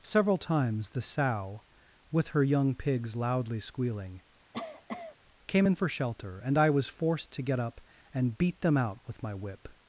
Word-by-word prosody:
Several 210 -3 +4
times 120 - 0
the 125 - -4
sow, 110 -6 -1 0.5
with 160 0 +2
her 145 -3 +4
young 135 -1 +3
pigs 120 -5 -2
loudly 120 -1 -1
squealing, 105 -5 -5 1.3
came 195 0 +5
in 195 -1 +6
for 180 0 0
shelter, 115 -10 -5
and 135 +8 +1
I 155 0 +7
was 140 -4 +3
forced 165 -2 -2
to 140 - -6
get 135 0 0
up 115 -1 -4 0.3
and 125 -4 0
beat 175 -1 +1
them 165 -5 +4
out 115 -7 0
with 115 - -12
my 105 -2 -6
whip. 100 0 -11
125 Hz, 170 wpm, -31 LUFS, 110-150 Hz, 1.3 s, I